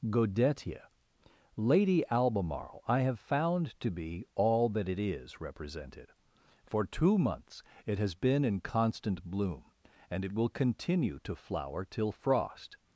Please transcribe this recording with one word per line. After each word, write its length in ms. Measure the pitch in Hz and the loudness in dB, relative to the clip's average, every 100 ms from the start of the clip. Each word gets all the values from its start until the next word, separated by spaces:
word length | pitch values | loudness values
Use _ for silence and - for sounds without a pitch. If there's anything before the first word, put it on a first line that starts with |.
| 113 | 2
Godetia, 760 | 117 110 95 131 143 92 - - _ _ _ - _ _ | 2 2 4 2 2 -6 -10 -16 _ _ _ -20 _ _
"Lady 480 | - 110 165 196 180 - | -2 4 4 6 2 2
Albemarle," 760 | 120 127 107 85 69 - - - | 2 2 2 -2 -4 -8 -10 0
I 140 | 127 | 2
have 180 | 131 120 | 2 -2
found 600 | - 139 165 180 160 - | -2 0 2 0 -2 -4
to 100 | 117 | -4
be 340 | 87 82 85 - | -4 -6 -6 -6
all 340 | - 110 113 120 | 0 2 4 2
that 200 | 107 92 | 2 -2
it 80 | 92 | 0
is 420 | 104 73 73 - | 0 -2 -8 -10
represented. 680 | 78 - 73 78 69 - - _ _ _ _ _ | -10 -8 -10 -8 -10 -14 -20 _ _ _ _ _
For 220 | - 107 98 | -4 -2 -2
two 320 | - 165 208 | 2 2 4
months 420 | 123 76 - - - - | 0 -2 -10 -20 -20 -12
it 140 | - 101 | -4 0
has 160 | 104 | -2
been 280 | 85 127 139 | 0 2 2
in 180 | 135 98 | 2 -2
constant 640 | - 113 113 - 110 90 | -2 0 0 0 -4 -4
bloom, 500 | 87 95 98 76 - _ - _ _ | -4 -2 -2 -4 -12 _ -20 _ _
and 160 | 92 | -4
it 80 | 95 | -4
will 160 | 104 117 | -2 -2
continue 680 | - 127 110 - 180 120 69 | 0 0 0 0 0 0 -2
to 160 | - | -8
flower 500 | 85 - 85 69 78 | -10 -4 -4 -4 -6
till 260 | 98 - 107 | -6 -2 -4
frost. 680 | - - 123 - - - - _ | -2 2 2 2 -6 -20 -20 _